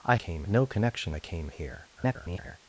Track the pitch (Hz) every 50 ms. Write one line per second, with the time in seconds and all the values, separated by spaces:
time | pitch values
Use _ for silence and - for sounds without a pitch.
0 | - - 120 110 - - 85 78 78 98 101 120 135 131 - 101 107 120 - -
1 | - 85 78 76 - - - 82 76 71 - - 78 65 - - - - - -
2 | - 131 127 - - - 87 - - - - - -